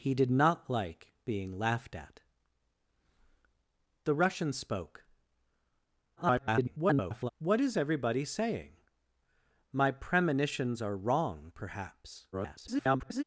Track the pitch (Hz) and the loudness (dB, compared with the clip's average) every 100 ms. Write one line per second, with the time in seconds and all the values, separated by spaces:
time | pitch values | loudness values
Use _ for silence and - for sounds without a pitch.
0 | 139 131 127 127 156 170 - 120 90 80 | 0 2 4 6 4 4 -2 -2 -2 -8
1 | - _ - 104 95 95 113 117 - 87 | -20 _ -6 -4 -4 -2 0 0 -4 -14
2 | 73 - _ _ _ _ _ _ _ _ | -14 -20 _ _ _ _ _ _ _ _
3 | _ _ _ _ _ _ _ _ _ _ | _ _ _ _ _ _ _ _ _ _
4 | - 147 180 - 160 127 - 101 80 - | 0 2 2 2 -2 -2 -4 -6 -6 -14
5 | _ _ _ _ _ _ _ _ _ _ | _ _ _ _ _ _ _ _ _ _
6 | _ _ 175 127 - 113 127 - 175 139 | _ _ 2 2 2 0 0 0 2 2
7 | 90 107 123 _ 160 220 277 202 143 151 | 0 -4 -6 _ 0 2 2 0 0 0
8 | 120 117 143 - 226 131 73 - _ _ | 0 0 -2 -4 -2 -4 -8 -20 _ _
9 | _ _ _ _ _ _ _ 135 135 135 | _ _ _ _ _ _ _ 0 0 0
10 | - 180 175 139 143 - 123 113 107 101 | 0 2 4 2 0 -2 -2 -2 -4 -2
11 | 101 143 151 78 78 - 98 104 92 _ | 0 2 0 -6 -14 -12 -10 -8 -10 _
12 | - - _ 95 101 - - 277 - - | -20 -20 _ -6 -6 -10 -6 -2 0 0
13 | - 240 | -2 -8